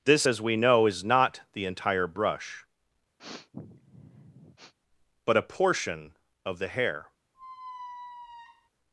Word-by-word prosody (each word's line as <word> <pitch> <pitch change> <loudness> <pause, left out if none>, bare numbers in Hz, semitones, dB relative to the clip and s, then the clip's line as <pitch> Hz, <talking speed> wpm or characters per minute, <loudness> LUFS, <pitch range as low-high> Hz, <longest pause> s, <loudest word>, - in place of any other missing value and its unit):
This, 150 +1 +6
as 115 -4 +2
we 115 0 -1
know, 115 -1 +5
is 95 -3 -1
not 130 +4 +3
the 100 -2 -6
entire 90 0 -2
brush, 80 - -5 2.6
but - - +3
a - - +5
portion 75 -1 -2 0.3
of 95 -2 -6
the 95 - -5
hair. 125 +6 -3
110 Hz, 100 wpm, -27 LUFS, 90-125 Hz, 2.6 s, This